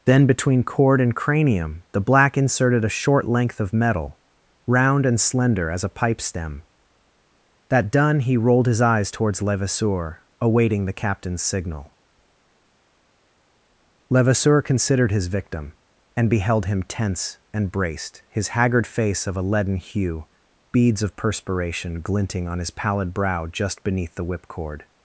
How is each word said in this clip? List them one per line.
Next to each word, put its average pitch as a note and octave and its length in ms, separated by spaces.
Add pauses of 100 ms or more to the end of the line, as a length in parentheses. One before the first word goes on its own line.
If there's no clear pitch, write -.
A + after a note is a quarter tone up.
Then C3+ 200
between B2+ 380
cord C3+ 360
and A#2+ 160
cranium G2 760
the G2+ 100
black C3+ 360
inserted B2+ 460
a A2 60
short - 380
length A#2+ 320
of G2+ 140
metal, G#2+ 460 (460)
round C3 400
and B2 160
slender A#2 480
as F2+ 140
a G2+ 60
pipe A#2 300
stem. D#2 440 (1040)
That A#2+ 220
done D3+ 300
he B2+ 140
rolled A#2+ 300
his A#2 160
eyes A2+ 300
towards G#2+ 320
Levasseur, G2 760 (200)
awaiting A2 460
the G2 80
Captain's F#2+ 480
signal. E2 500 (2250)
Levasseur C3 540
considered B2+ 480
his F#2+ 160
victim, F2 480 (420)
and A#2 140
beheld A2 360
him G2 180
tense - 540 (140)
and G#2 200
braced, E2+ 580
his G#2+ 200
haggard A#2+ 360
face G#2+ 400
of F2+ 100
a F#2+ 60
leaden G2 360
hue, E2+ 480 (460)
beads A#2+ 300
of G2+ 140
perspiration F2 840
glinting F#2+ 440
on F2 140
his E2+ 100
pallid G2+ 420
brow F#2 360
just F#2+ 340
beneath F#2 320
the F2+ 100
whipcord. E2 640 (180)